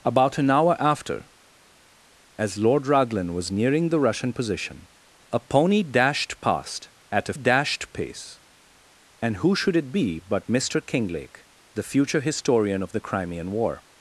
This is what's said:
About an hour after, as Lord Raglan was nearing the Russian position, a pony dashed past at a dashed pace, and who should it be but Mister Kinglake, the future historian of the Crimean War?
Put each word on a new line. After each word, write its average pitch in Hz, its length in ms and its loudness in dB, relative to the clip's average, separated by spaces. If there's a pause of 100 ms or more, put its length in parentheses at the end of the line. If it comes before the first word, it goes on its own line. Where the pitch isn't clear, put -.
About 131 360 2
an 139 100 4
hour 156 300 4
after, 139 480 -2 (1080)
as 101 220 -4
Lord 131 280 4
Raglan 113 460 2
was 87 180 -4
nearing 135 380 2
the 160 100 2
Russian 123 320 0
position, 92 580 -6 (420)
a 120 80 0
pony 180 420 2
dashed 131 580 0
past - 520 -4 (200)
at 104 200 0
a 120 80 -6
dashed 131 580 0
pace, - 540 -12 (800)
and 113 160 -2
who 175 180 2
should 175 220 0
it 139 120 -2
be 90 300 -2
but 98 300 -4
Mister 131 320 0
Kinglake, 85 640 -6 (300)
the 104 60 -4
future 139 380 0
historian 110 640 0
of 92 100 -8
the 107 80 -4
Crimean 87 520 -6
War? 101 320 -4 (160)